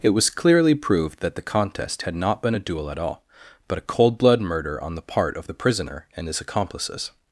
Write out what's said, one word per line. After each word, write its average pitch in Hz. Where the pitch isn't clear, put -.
It 113
was 107
clearly 170
proved 85
that 87
the -
contest -
had 85
not 90
been 117
a 107
duel 80
at 71
all, -
but -
a -
cold 117
blood 120
murder 80
on 82
the 82
part -
of -
the 95
prisoner 98
and 82
his 80
accomplices. -